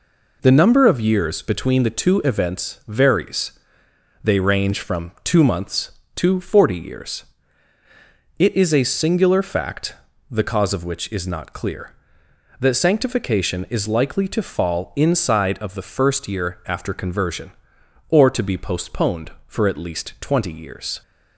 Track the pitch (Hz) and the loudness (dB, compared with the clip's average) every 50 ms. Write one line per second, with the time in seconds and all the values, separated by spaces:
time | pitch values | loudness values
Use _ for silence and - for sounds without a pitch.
0 | _ _ _ _ _ _ _ _ - 131 131 143 170 220 240 277 277 226 147 120 | _ _ _ _ _ _ _ _ 4 6 8 8 6 6 6 6 6 6 4 4
1 | 110 110 110 101 85 78 - - - - 104 - - 131 131 131 123 113 - - | 2 2 2 2 2 0 -4 -6 -4 -4 -4 0 0 2 2 2 2 0 -2 0
2 | - 180 185 202 - 143 110 104 92 87 92 - - - - _ _ - 107 117 | 0 2 2 2 2 0 0 0 -2 -2 -2 -6 -8 -10 -12 _ _ -8 0 2
3 | 135 139 113 87 73 - - - - - _ _ _ _ _ _ _ _ _ _ | 4 4 4 2 -2 -6 -8 -8 -8 -8 _ _ _ _ _ _ _ _ _ _
4 | _ _ _ _ - 107 101 95 92 98 98 98 98 98 101 - - - 95 85 | _ _ _ _ 0 2 2 2 2 2 2 2 2 0 -2 -4 -4 -6 -6 -6
5 | 85 87 _ _ _ - - 170 151 123 87 87 95 - - - - - - - | -6 -10 _ _ _ 2 4 6 6 4 2 0 -6 -6 -8 -8 -8 -10 -16 -20
6 | _ _ _ - - 180 190 185 - - - 208 180 131 92 87 82 - 62 - | _ _ _ -2 0 0 0 0 -4 4 4 6 6 6 2 -6 -8 -10 -12 -12
7 | - - - - - _ _ _ _ _ _ _ _ _ _ _ _ _ - - | -12 -12 -12 -12 -14 _ _ _ _ _ _ _ _ _ _ _ _ _ -20 -20
8 | - _ _ _ _ _ _ _ 190 202 - 190 190 160 156 143 127 - - - | -20 _ _ _ _ _ _ _ 2 2 4 2 2 2 2 0 0 0 -2 -2
9 | - 160 175 175 180 180 185 190 190 - - - 71 - - - - - - - | -2 0 2 2 2 2 2 0 -2 -2 -6 -6 -6 -6 -10 -10 -12 -14 -14 -16
10 | _ _ _ _ _ _ 120 107 104 - 117 107 104 92 98 87 87 87 85 - | _ _ _ _ _ _ -4 -4 -2 0 0 0 0 0 0 -4 -4 -8 -8 -8
11 | - - 113 95 87 92 90 80 69 - _ - - 101 76 - - - _ _ | -8 -8 -8 -6 -6 -6 -6 -6 -8 -14 _ -6 -6 -6 -6 -6 -12 -18 _ _
12 | _ _ _ _ _ _ _ _ _ _ - - 123 131 123 - - 175 202 220 | _ _ _ _ _ _ _ _ _ _ -10 0 0 0 0 2 0 0 0 0
13 | - 240 - 247 - - 117 101 90 - - 90 92 - 120 110 101 107 107 117 | -2 -4 -4 -4 -2 0 0 0 0 -2 -4 -6 -6 -6 -6 -6 -4 -2 0 0
14 | 139 139 - 196 196 190 - 226 190 - - - 95 87 85 85 92 - - 139 | 0 0 -2 -4 -4 -2 -4 -6 -6 -4 -4 -2 0 0 0 -2 -4 -6 -2 0
15 | 151 165 175 170 - - 113 107 98 95 98 - 110 95 95 98 - - - - | 2 2 2 0 0 0 0 0 0 -2 -2 -4 -8 -10 -8 -10 -12 -10 -4 0
16 | 135 139 131 - - - 98 92 90 90 90 - _ - 90 87 - - 92 - | 0 0 0 -2 -6 -6 -6 -4 -4 -6 -8 -10 _ -6 -6 -6 -4 -8 -6 -4
17 | - 92 87 104 95 87 85 - - - - _ _ _ _ _ _ _ _ _ | -6 -4 -2 -2 -4 -4 -4 -8 -12 -14 -18 _ _ _ _ _ _ _ _ _
18 | _ _ - 151 135 127 - - 107 101 95 87 - - 92 85 - - - - | _ _ 6 6 6 6 4 0 -2 -2 -4 -4 -4 -4 -6 -6 -6 -10 -4 -2
19 | 175 131 90 82 80 - - - - _ - - 107 98 - 73 85 85 80 - | 0 0 0 -4 -8 -14 -16 -20 -20 _ -2 0 0 0 0 -2 -8 -8 -8 -10
20 | - - - - - - 143 127 107 90 80 80 80 69 - - - - - - | -10 -12 -16 -16 -4 -2 0 0 0 -2 -8 -10 -14 -16 -16 -12 -10 -10 -12 -12
21 | _ _ _ _ _ _ _ | _ _ _ _ _ _ _